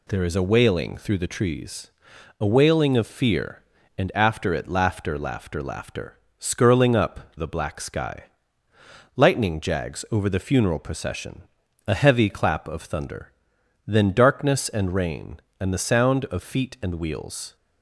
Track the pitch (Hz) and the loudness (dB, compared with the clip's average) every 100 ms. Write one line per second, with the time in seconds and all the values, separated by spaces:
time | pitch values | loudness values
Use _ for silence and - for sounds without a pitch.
0 | - 98 87 92 92 113 120 85 57 50 | -4 -2 0 -2 2 4 4 2 -4 -8
1 | - 98 87 - 95 69 - - - _ | -4 -2 -4 -4 -4 -4 -10 -14 -18 _
2 | _ - - _ 104 123 151 160 147 127 | _ -20 -20 _ 2 6 6 4 4 2
3 | 104 - 127 80 50 - _ _ _ - | 0 0 2 2 -2 -12 _ _ _ -6
4 | 95 101 107 - 101 80 - 90 92 - | -4 2 2 2 -2 -2 -2 0 0 -2
5 | - 73 71 60 - 78 69 52 - - | -6 -6 -6 -8 -10 -8 -8 -10 -12 -14
6 | - _ _ _ - - 123 127 123 113 | -14 _ _ _ -8 2 4 6 4 4
7 | 82 - - - 78 82 73 - - - | 0 -4 -20 -10 -6 -4 -6 -8 -10 -8
8 | 60 - - _ _ _ _ _ - - | -8 -10 -20 _ _ _ _ _ -20 -20
9 | _ - 156 151 101 80 90 76 62 71 | _ 2 4 4 -2 -2 -4 -4 -4 -12
10 | - 110 98 92 - 135 101 76 - 82 | -4 -2 0 -2 2 2 2 0 -6 -8
11 | - - - - - _ _ _ - 95 | -8 -8 -12 -16 -20 _ _ _ -4 4
12 | 143 120 104 - 95 80 - 78 - 85 | 6 6 2 2 0 0 -6 -12 -8 -8
13 | 69 - - _ _ _ _ _ - 107 | -8 -12 -16 _ _ _ _ _ 0 2
14 | 101 95 127 - 147 135 - 113 95 95 | 4 6 4 4 -2 -2 -2 -4 -2 -2
15 | 87 65 50 - _ _ 95 92 - 120 | -2 -6 -12 -18 _ _ -4 -2 0 2
16 | 127 135 - 90 - - 131 - 92 85 | 4 0 -2 -8 -4 -6 -6 -6 -6 -4
17 | 82 62 - - - _ _ _ | -6 -6 -8 -12 -14 _ _ _